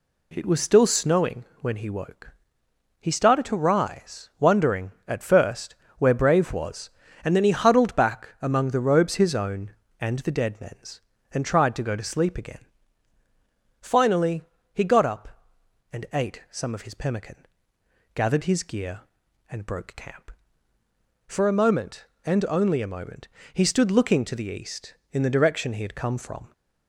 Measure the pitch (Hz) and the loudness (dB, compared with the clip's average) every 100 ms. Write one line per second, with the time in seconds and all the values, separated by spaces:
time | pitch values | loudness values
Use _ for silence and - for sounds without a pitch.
0 | _ _ _ 170 - 160 - 208 233 - | _ _ _ -8 -2 -2 6 6 6 2
1 | 151 175 160 123 - _ 123 107 107 98 | 2 2 0 -6 -16 _ -8 -6 -8 -8
2 | - - - _ _ _ _ _ _ _ | -10 -16 -20 _ _ _ _ _ _ _
3 | 165 - 214 262 - 202 156 202 117 117 | -6 2 4 4 0 0 2 2 -2 -6
4 | - - - _ 147 208 151 95 92 _ | -20 -20 -20 _ 4 4 2 0 -6 _
5 | - 113 - 185 98 120 - - _ _ | -10 -10 4 4 4 -4 -14 -20 _ _
6 | 135 120 135 175 175 95 82 - - _ | 2 4 4 4 2 -4 -8 -10 -18 _
7 | _ - 160 185 202 185 226 240 233 - | _ -8 0 2 2 4 4 6 4 2
8 | 113 113 - _ 135 135 135 127 127 147 | 0 0 -18 _ -2 0 0 0 4 4
9 | 175 - 190 127 98 98 104 - _ _ | 4 2 2 2 -4 -6 -10 -16 _ _
10 | 113 131 165 139 113 107 95 - - - | -6 -4 -4 -4 -4 -6 -16 -16 -20 -20
11 | _ _ _ 135 139 170 139 117 113 104 | _ _ _ -6 0 2 2 0 -4 -4
12 | 110 - 175 - - - _ _ _ _ | -4 -2 -2 -2 -12 -18 _ _ _ _
13 | _ _ _ _ _ _ _ _ - 247 | _ _ _ _ _ _ _ _ 0 2
14 | 247 180 170 165 _ _ _ - 190 233 | 4 2 0 -2 _ _ _ -4 4 4
15 | 147 107 - - _ _ _ _ _ 120 | 4 -4 -14 -20 _ _ _ _ _ -14
16 | 117 147 117 - _ - 127 110 - - | -6 -4 -4 -8 _ -10 -8 -8 -12 -8
17 | 143 113 - - _ _ _ _ _ _ | -6 -6 -12 -20 _ _ _ _ _ _
18 | _ - 110 147 175 180 - 107 92 95 | _ -4 0 0 0 -2 -4 -8 -8 -12
19 | _ _ _ _ _ 113 101 92 - - | _ _ _ _ _ -12 -8 -8 -10 -18
20 | - - - - _ _ _ _ _ _ | -18 -18 -20 -20 _ _ _ _ _ _
21 | _ _ _ - 202 202 226 170 101 - | _ _ _ -2 0 2 2 0 -4 -16
22 | _ _ 156 196 190 160 202 147 101 90 | _ _ -2 -2 0 0 0 -2 -4 -8
23 | 87 - - - - - 185 - 220 208 | -12 -14 -20 -20 -10 -2 0 2 2 2
24 | 240 160 117 117 104 95 - - - _ | 2 0 0 -6 -8 -10 -12 -16 -16 _
25 | _ 139 135 135 156 156 135 104 104 - | _ -2 0 2 2 2 -8 -6 -8 -6
26 | 120 123 - - - _ _ _ | -6 -6 -8 -14 -14 _ _ _